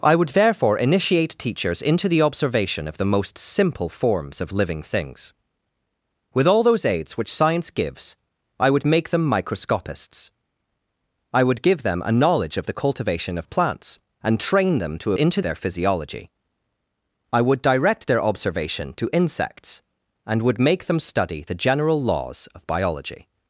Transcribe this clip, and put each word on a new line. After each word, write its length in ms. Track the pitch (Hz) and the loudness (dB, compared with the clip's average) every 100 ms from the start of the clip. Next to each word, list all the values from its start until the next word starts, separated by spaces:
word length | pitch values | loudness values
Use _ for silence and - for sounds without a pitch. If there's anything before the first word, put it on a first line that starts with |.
I 120 | 151 | 4
would 140 | 165 170 | 4 2
therefore 500 | 190 220 214 117 104 | 4 2 2 0 2
initiate 580 | 123 185 - 175 160 - | 2 2 2 0 0 -4
teachers 420 | 120 95 92 85 | -6 -4 -2 -2
into 300 | - 170 196 | 0 0 2
the 140 | 165 | 2
observation 640 | 151 - 143 117 95 - 76 | 2 0 0 0 0 -4 -6
of 100 | - | -2
the 80 | |
most 320 | 98 101 98 - | 0 0 -2 -8
simple 500 | - - - - 85 | -4 0 0 0 -8
forms 540 | - 123 95 71 - | 0 0 0 -4 -8
of 100 | 85 | -4
living 300 | 98 90 78 | 0 0 -2
things, 500 | - 104 71 - - _ _ _ _ _ _ _ _ _ _ | -4 -4 -4 -10 -16 _ _ _ _ _ _ _ _ _ _
with 140 | 127 151 | 2 4
all 160 | 214 | 6
those 220 | 233 233 | 4 2
aids 320 | 123 87 76 - | 0 -2 -4 -6
which 140 | 110 | -4
science 380 | - 156 170 - | 2 2 2 -4
gives; 460 | - 76 67 - - _ _ _ _ | -4 -4 -6 -10 -10 _ _ _ _
I 120 | 135 | 2
would 120 | 139 | 4
make 260 | 147 160 165 | 2 0 0
them 140 | 170 | -2
microscopists; 1080 | 160 104 - 101 - 104 - 71 - - - _ _ _ _ _ _ _ _ _ _ | 0 0 -2 -8 -2 -2 -2 -12 -12 -12 -14 _ _ _ _ _ _ _ _ _ _
I 120 | 131 | 2
would 180 | 127 123 | 2 2
give 220 | 175 175 | 2 2
them 180 | 113 87 | 0 -2
a 80 | 87 | 2
knowledge 460 | 117 156 160 80 - | 4 4 2 0 -4
of 80 | |
the 140 | - - | -4 -2
cultivation 580 | 139 135 101 85 - 85 | -2 -2 -2 -2 -4 -6
of 140 | - | -4
plants 480 | - 165 85 - - _ _ | -2 -2 -4 -10 -12 _ _
and 160 | 110 110 | 0 0
train 400 | - 196 190 143 | 2 2 2 0
them 180 | 80 82 | -2 -4
to 140 | 110 | -2
into 300 | 95 156 190 | 2 2 2
their 140 | 90 78 | -4 -4
physiology; 760 | 95 85 92 92 73 - - _ _ _ _ _ _ _ _ _ _ | -4 0 0 0 -4 -12 -14 _ _ _ _ _ _ _ _ _ _
I 80 | 120 | 2
would 200 | 123 131 | 2 2
direct 460 | 135 131 175 220 - | 2 2 2 0 0
their 160 | 117 | 2
observation 680 | 101 95 101 82 78 - 69 | 2 0 -4 -2 -4 -6 -8
to 160 | - - | -4 0
insects, 680 | 170 175 - - - - - _ _ _ _ - | 2 2 0 -6 -6 -12 -12 _ _ _ _ -2
and 160 | 110 | 2
would 160 | 120 110 | 2 2
make 280 | 131 185 - | 2 2 0
them 140 | 165 | -2
study 420 | - - 90 80 | 0 -2 -2 -4
the 200 | - 87 | -6 -2
general 400 | 123 139 151 156 | 0 2 2 2
laws 460 | 120 80 64 64 - - | 2 0 -2 -10 -14 -16
of 100 | - | -4
biology. 640 | 82 92 73 71 - - _ | 0 0 -2 -8 -14 -18 _